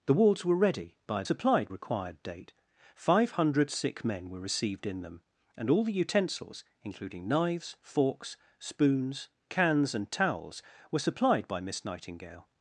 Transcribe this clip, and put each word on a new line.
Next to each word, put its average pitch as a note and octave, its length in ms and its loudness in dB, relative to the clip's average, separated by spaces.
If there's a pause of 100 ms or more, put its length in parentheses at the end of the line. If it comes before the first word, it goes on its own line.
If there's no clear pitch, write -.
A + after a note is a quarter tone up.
The C#3 60 6
wards G3+ 300 6
were F3 120 4
ready D#3+ 400 0 (100)
by G#2 180 -2
supplied D#3 480 0
required F#2 540 -6
date; F2+ 300 -10 (420)
five A3 380 4
hundred D3 380 4
sick - 340 -4
men F#2 240 -2
were F#2 100 -10
received G2 460 -4
in F#2+ 160 -4
them; E2+ 220 -12 (340)
and A#2 140 -2
all G3+ 120 4
the A3 140 -2
utensils, - 640 -2 (200)
including F#2 440 -10
knives, E3+ 540 -2
forks, - 560 -2 (220)
spoons, C3+ 720 0 (200)
cans D3+ 460 2
and D3+ 160 -4
towels, F2+ 500 -2 (300)
were D#3 80 0
supplied D#3+ 480 2
by F2+ 140 -4
Miss F#2 260 -8
Nightingale. F2 600 -12 (140)